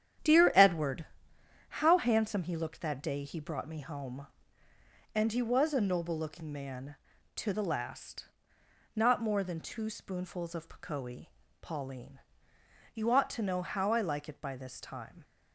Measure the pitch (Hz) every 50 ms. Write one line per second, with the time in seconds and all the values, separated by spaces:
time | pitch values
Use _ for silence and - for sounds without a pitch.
0 | _ _ _ - - - 302 330 349 349 - 190 196 190 170 160 151 139 131 -
1 | 160 - - - - - - - - - - - - - - - 294 320 349 359
2 | - 240 220 220 220 208 - 196 160 165 170 160 160 156 - - - 156 143 131
3 | - 160 143 143 143 139 - 160 147 - 160 135 - 147 160 156 131 147 151 143
4 | 139 127 123 139 143 - _ _ _ _ _ _ - - - - - - - -
5 | - _ _ 214 214 226 208 247 240 220 247 254 294 311 294 254 208 190 185 175
6 | 165 170 165 156 160 151 - - 175 151 147 143 139 139 131 127 135 147 143 _
7 | _ _ _ _ _ _ _ - - 220 190 214 208 180 147 123 120 - - -
8 | - - - - - - _ _ _ _ _ _ _ _ _ _ _ _ _ 214
9 | 220 240 247 - 226 214 208 202 190 175 170 165 - - - - 220 220 - -
10 | _ - 185 180 180 - - 180 175 165 - 170 - - - - - - 151 143
11 | 127 123 123 - 165 - _ _ _ _ _ _ - - 170 147 135 131 131 127
12 | 113 139 139 131 _ _ _ _ _ _ _ _ _ _ - - - - _ 220
13 | 214 226 240 277 - - - - 214 196 185 180 175 - - 202 190 208 226 233
14 | 208 165 147 147 - - 139 _ - 139 135 127 135 131 - - - - - 127
15 | 117 - - 175 147 _ _ _ _ _